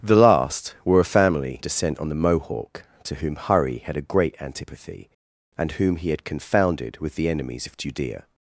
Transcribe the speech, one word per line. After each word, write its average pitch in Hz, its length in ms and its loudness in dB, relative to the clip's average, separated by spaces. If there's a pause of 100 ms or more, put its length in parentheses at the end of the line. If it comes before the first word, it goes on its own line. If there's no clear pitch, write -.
The 110 120 4
last 101 580 6 (100)
were 92 160 6
a 87 60 4
family 76 560 0
descent 76 400 -4
on 78 120 -6
the 76 40 -4
Mohawk, 80 680 -2 (200)
to - 100 -8
whom 73 220 -6
Hurry 67 420 0
had - 180 -10
a 73 60 -6
great 87 400 0
antipathy, - 680 -14 (480)
and 78 160 -4
whom 92 240 0
he 82 140 -6
had 78 120 -4
confounded 80 760 -2
with 78 160 -8
the 82 160 -2
enemies 64 340 -6
of - 140 -16
Judea. 65 480 -8 (220)